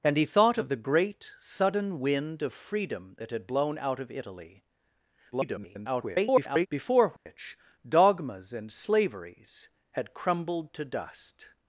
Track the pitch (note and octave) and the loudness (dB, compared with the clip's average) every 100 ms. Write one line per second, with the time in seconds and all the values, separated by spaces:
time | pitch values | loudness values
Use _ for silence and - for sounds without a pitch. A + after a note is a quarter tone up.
0 | D3+ D3 D3 G#3 A3+ A#3 C3 B2+ A#2 D#3 | 2 2 4 6 6 4 -2 -4 2 2
1 | G3+ - - - - - G3 G3+ G3+ E3 | 2 -4 -16 -12 -4 2 2 2 -4 -2
2 | C3 C#3 D3+ D#3 C#3+ - - G#3 F3+ G#2 | 0 0 -2 -4 -6 -6 -6 -4 -4 -6
3 | F#2 - A2+ A#2 G2 C3 D3 D3+ C3+ C3 | -8 -14 -8 -8 -2 0 0 -2 -4 -4
4 | B2 C3 G2+ F2+ E2 G2 _ _ _ _ | -6 -10 -10 -12 -16 -20 _ _ _ _
5 | _ _ _ B2 B2+ G#2 F#2+ G#2 G#2+ B2+ | _ _ _ -4 -2 -4 -8 -10 -4 -4
6 | A2 F#2 A3 C4 - D3+ F3+ C#3+ - B3 | 0 0 4 2 4 0 0 -4 2 4
7 | G#3 - - - - - _ _ B2 D#3 | 4 0 -20 -16 -16 -16 _ _ 2 6
8 | G3 F3+ C#3 F#2+ F#2+ A#2 G#2+ - - G#3+ | 6 6 -4 -8 -8 -8 -4 0 2 4
9 | F#3+ G2 F2 - - - - _ _ - | 2 -4 -12 -14 -10 -10 -10 _ _ -8
10 | A#2+ - F#3 F3 E3 E3+ D#3 - C#3 A#2+ | -8 -4 -2 -2 -2 -6 -6 -10 -6 -6
11 | E2+ - - - - _ | -8 -8 -8 -10 -20 _